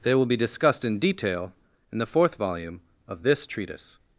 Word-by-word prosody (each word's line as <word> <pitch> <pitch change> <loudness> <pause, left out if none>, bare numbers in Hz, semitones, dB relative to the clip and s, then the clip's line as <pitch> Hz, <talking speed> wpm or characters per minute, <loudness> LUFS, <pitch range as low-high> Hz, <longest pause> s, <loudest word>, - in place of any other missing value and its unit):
They 125 +2 +4
will 130 0 +5
be 125 0 +2
discussed 130 +6 +2
in 110 -4 -1
detail 95 - -1 0.4
in 110 - -5
the 115 - -1
fourth 165 +8 +3
volume 85 -4 -6 0.3
of - - -11
this - - +3
Treatise. - - -9
115 Hz, 185 wpm, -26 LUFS, 90-130 Hz, 0.4 s, will